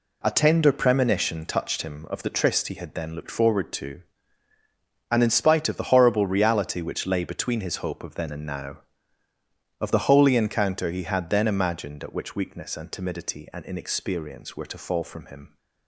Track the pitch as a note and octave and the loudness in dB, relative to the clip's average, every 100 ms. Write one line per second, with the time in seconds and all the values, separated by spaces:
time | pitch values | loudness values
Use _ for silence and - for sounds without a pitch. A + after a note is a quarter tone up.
0 | _ _ A2 - D3+ E3 D3+ - B2+ C3 | _ _ -2 4 4 6 4 4 2 4
1 | B2 F#2+ - E2 - A2+ - - D#2 D2 | 2 2 0 -6 -4 -4 -4 -8 -8 -10
2 | D#2+ G2+ - - C3+ - - F2+ E2+ - | -8 -6 -4 0 0 0 -4 -8 -8 -6
3 | D#2+ E2 - - A2+ G#2 F2 - C#2+ C#2 | -6 -8 -8 2 2 2 -2 -6 -8 -12
4 | _ _ _ _ _ _ _ _ _ _ | _ _ _ _ _ _ _ _ _ _
5 | _ A#2+ A#2+ - D#3 D#3+ C#3+ - - B2+ | _ 2 4 4 4 2 0 -4 4 6
6 | B2 G#2+ G2 F#2+ G#2+ A2+ F#2 F2+ E2 E2 | 6 4 2 4 4 2 0 -4 -4 -4
7 | F#2 F2+ E2+ E2+ - A#2+ F#2 - E2 - | 0 0 -2 -4 -2 -2 -4 -4 -6 -6
8 | E2 - D#2+ D2 D2+ C#2 C#2 C2+ _ _ | -8 -6 -6 -6 -6 -6 -8 -12 _ _
9 | _ _ _ _ _ _ _ _ - G#2+ | _ _ _ _ _ _ _ _ 0 2
10 | - C#3+ C#3+ B2 G#2+ - G2+ F#2 F2 F#2 | 6 6 8 4 2 0 0 0 -2 -4
11 | F2 G2 E2+ G#2 A2 G2 F2+ E2 D2 D2 | -2 -2 2 2 2 2 0 -2 -8 -10
12 | - F2+ - G2+ F#2+ - D#2+ E2 E2 - | -6 -6 -6 -6 -6 -8 -10 -10 -10 -6
13 | F#2 E2+ - D2+ D#2 F2+ - F2+ - - | -4 -4 -8 -10 -12 -12 -8 -8 -6 -6
14 | - F2+ D2+ C2 - - D2+ - - F2 | -2 -4 -4 -12 -12 -10 -10 -12 -4 -4
15 | E2 E2+ D#2+ C#2+ C#2+ _ _ _ | -4 -10 -14 -16 -16 _ _ _